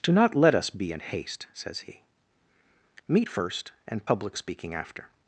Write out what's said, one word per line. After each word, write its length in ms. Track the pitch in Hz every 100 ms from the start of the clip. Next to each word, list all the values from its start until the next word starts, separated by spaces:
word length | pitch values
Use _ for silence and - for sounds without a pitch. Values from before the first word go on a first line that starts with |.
"Do 80 | -
not 240 | 185 233
let 200 | 139 160
us 140 | 104 -
be 220 | 98 90
in 80 | 80
haste," 480 | - 92 76 - -
says 280 | - - -
he. 220 | - - _ _ _ _ _ _ _ _ _ - -
"Meat 220 | 175 233
first 460 | - 90 - - _ -
and 180 | 110
public 340 | - 110 101 -
speaking 380 | - 87 85
after." 340 | 80 - - - _